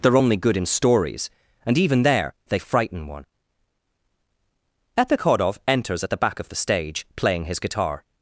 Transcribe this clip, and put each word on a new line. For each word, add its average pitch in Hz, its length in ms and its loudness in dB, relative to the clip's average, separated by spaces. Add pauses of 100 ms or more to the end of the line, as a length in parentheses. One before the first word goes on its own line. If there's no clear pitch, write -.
They're 127 160 4
only 123 220 4
good 107 180 2
in 90 100 -2
stories, 98 640 0 (360)
and 123 120 2
even 139 260 2
there 113 300 0 (140)
they 101 100 -2
frighten 92 480 -2
one. 73 200 -14 (1700)
EPIKHODOV 117 640 2 (100)
enters 117 360 0
at - 80 -6
the 107 60 -2
back 104 240 -2
of - 80 -10
the - 80 -12
stage 80 500 -2 (100)
playing 87 300 -2
his 85 140 -6
guitar. 87 440 -4 (180)